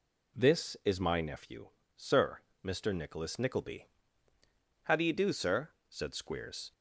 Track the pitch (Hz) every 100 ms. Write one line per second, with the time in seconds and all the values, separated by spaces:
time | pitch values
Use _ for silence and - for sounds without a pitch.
0 | _ _ _ 117 127 170 - - 101 95
1 | 87 85 78 - - 113 110 _ _ _
2 | - 143 73 - _ _ 95 92 110 90
3 | 76 80 80 - 127 - - 120 - _
4 | _ _ _ _ _ _ _ _ - 160
5 | 165 160 196 - 87 104 160 _ _ -
6 | 76 - - 69 60 - - _